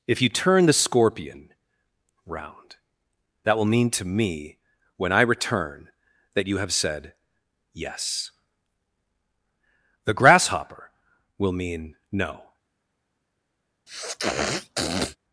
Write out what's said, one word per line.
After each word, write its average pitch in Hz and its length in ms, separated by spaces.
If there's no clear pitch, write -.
If 117 140
you 123 80
turn 185 360
the 151 80
scorpion 78 800
round, 80 520
that 110 120
will 110 100
mean 117 260
to - 140
me, 90 520
when 90 140
I 101 100
return, 95 680
that 98 140
you 98 100
have 95 160
said 76 400
yes. - 580
The 110 80
grasshopper 123 760
will 95 160
mean 85 420
no.' 87 400